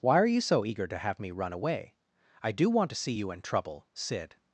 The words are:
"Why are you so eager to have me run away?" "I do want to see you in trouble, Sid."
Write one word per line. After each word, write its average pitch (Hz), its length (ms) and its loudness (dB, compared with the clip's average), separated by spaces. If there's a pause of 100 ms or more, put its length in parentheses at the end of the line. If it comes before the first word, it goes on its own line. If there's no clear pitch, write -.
"Why 131 180 6
are 208 60 6
you 233 160 2
so 131 240 2
eager 104 220 -2
to 90 100 -6
have 101 220 -4
me 98 120 -6
run 90 220 -4
away?" 120 400 -4 (500)
"I 113 80 0
do 139 180 2
want 226 200 2
to 120 60 -10
see - 180 -4
you 104 200 -2
in 90 100 -10
trouble, 78 520 -4
Sid." - 420 -8 (180)